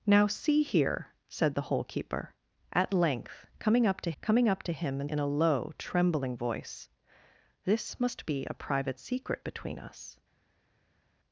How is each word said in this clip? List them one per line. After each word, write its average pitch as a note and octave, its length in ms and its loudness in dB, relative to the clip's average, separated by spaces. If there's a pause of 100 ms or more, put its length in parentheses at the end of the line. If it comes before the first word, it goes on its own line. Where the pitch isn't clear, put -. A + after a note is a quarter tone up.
"Now, G#3 220 6
see D4 360 2
here," C#3+ 440 0 (220)
said D3 260 0
the D3 60 0
Hole C3 220 0
keeper, - 500 -6 (400)
at F#3 200 0
length, E3 540 0 (120)
coming A#3 260 4
up F#3+ 160 0
to E3+ 100 -2 (100)
coming A#3 260 4
up F#3+ 160 0
to E3+ 100 -2
him C#3 280 -2
and C#3+ 100 -4
in D3+ 100 -2
a D3 80 0
low, C#3+ 520 2
trembling D#3 580 0
voice. - 520 -6 (760)
"This - 360 -2
must - 260 -4
be C#3 200 -2
a - 80 -6
private C#3 460 -4
secret - 460 -4
between - 360 -8
us. - 400 -16 (1120)